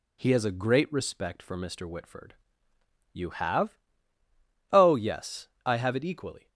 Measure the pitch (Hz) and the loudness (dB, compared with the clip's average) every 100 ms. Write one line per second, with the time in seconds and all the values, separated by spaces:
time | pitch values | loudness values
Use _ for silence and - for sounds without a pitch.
0 | _ _ 127 127 107 92 107 127 147 143 | _ _ 2 2 0 -4 2 4 4 -4
1 | - - 90 - - 90 90 - 87 82 | -4 -6 -8 -8 -12 -8 -8 -8 -10 -10
2 | - - - - _ _ _ _ _ _ | -12 -20 -20 -20 _ _ _ _ _ _
3 | _ - 87 - 82 120 208 _ _ _ | _ -8 -8 -4 -2 0 -2 _ _ _
4 | _ _ _ _ _ _ _ 196 180 139 | _ _ _ _ _ _ _ 6 8 4
5 | 104 80 - - - _ - 120 127 127 | 0 -6 -10 -14 -16 _ -2 0 0 -2
6 | 165 185 92 - _ | -6 -8 -12 -14 _